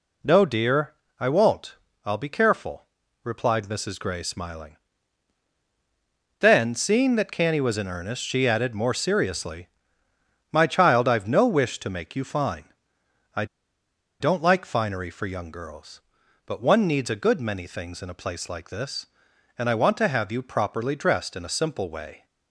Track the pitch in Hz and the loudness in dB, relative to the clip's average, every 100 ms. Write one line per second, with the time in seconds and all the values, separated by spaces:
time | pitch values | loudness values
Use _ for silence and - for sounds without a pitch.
0 | _ _ 120 180 185 110 117 139 143 _ | _ _ 4 6 6 2 2 2 0 _
1 | _ _ 123 160 214 92 - - _ _ | _ _ 0 4 4 2 -10 -20 _ _
2 | 107 104 143 - 220 - 87 71 _ _ | -6 -4 -4 0 2 2 -4 -12 _ _
3 | _ _ 120 113 127 113 101 107 - 92 | _ _ -10 -2 0 0 -2 -6 -6 -6
4 | 123 87 85 - 85 82 78 78 _ _ | -6 -6 -8 -8 -10 -10 -16 _ _ _
5 | _ _ _ _ _ _ _ _ _ _ | _ _ _ _ _ _ _ _ _ _
6 | _ _ _ _ 208 175 117 120 - 220 | _ _ _ _ 6 6 4 -2 2 2
7 | 262 226 196 - 165 156 127 104 95 90 | 4 2 -2 0 0 2 0 -2 -4 -6
8 | 92 123 - 131 127 110 123 107 120 120 | -6 -8 -2 0 2 2 -2 -2 -2 -2
9 | 180 202 107 85 85 80 90 _ _ _ | 0 0 0 -4 -8 -10 -16 _ _ _
10 | _ _ _ _ _ 151 160 - 175 123 | _ _ _ _ _ 2 2 6 6 6
11 | 127 117 98 156 247 160 123 - 110 92 | 4 2 2 2 4 2 0 -4 -6 -8
12 | 82 135 131 151 135 80 - _ _ _ | -8 -8 -6 -2 -2 -4 -12 _ _ _
13 | _ _ _ - 107 _ _ _ _ _ | _ _ _ -6 -6 _ _ _ _ _
14 | _ _ 139 175 165 190 - 120 110 92 | _ _ 0 2 2 2 2 -2 -2 -4
15 | 90 - 101 92 85 85 80 76 - - | -8 -8 -6 -6 -10 -12 -14 -16 -20 -20
16 | _ _ _ _ _ 104 123 214 190 139 | _ _ _ _ _ -2 4 4 4 0
17 | 117 107 202 208 113 98 87 - 87 87 | -2 -2 0 0 -2 -6 -8 -10 -10 -10
18 | 92 90 95 87 - 87 - 95 135 - | -12 -8 -8 -8 -10 -10 -10 -10 -8 -10
19 | - _ _ _ _ - 120 113 156 220 | -14 _ _ _ _ -6 -2 2 2 2
20 | 214 131 101 117 - - 104 113 120 147 | 0 0 -2 -6 -4 -2 -2 -2 -4 -2
21 | 185 101 - 92 85 - 160 135 92 80 | 0 0 -2 -12 -8 -4 -4 -4 -8 -8
22 | 76 - _ _ _ | -12 -18 _ _ _